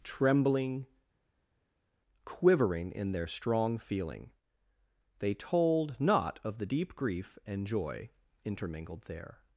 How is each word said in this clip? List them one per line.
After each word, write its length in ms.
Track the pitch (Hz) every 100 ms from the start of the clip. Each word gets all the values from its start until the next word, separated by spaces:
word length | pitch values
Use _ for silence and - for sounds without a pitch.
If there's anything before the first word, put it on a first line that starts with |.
Trembling, 840 | - - 131 139 139 135 131 131 131 _ _ _ _ _ _ _ _ _ _ _ _ _ -
quivering 640 | - 175 180 110 85 90
in 200 | 98 98
their 140 | 92 85
strong 520 | - 120 113 113 113
feeling, 540 | - 98 82 53 62 _ _ _ _ _ _ _ _ _
they 140 | 104
told 720 | 101 - 175 165 160 156 127
not 400 | 151 196 82 -
of 160 | 110 110
the 80 |
deep 320 | 101 143 180 -
grief 420 | 131 90 - - -
and 220 | 98 98
joy 420 | 110 78 58 117 _ _ _ 110
intermingled 580 | 101 90 78 80 85
there. 380 | - 82 85 - _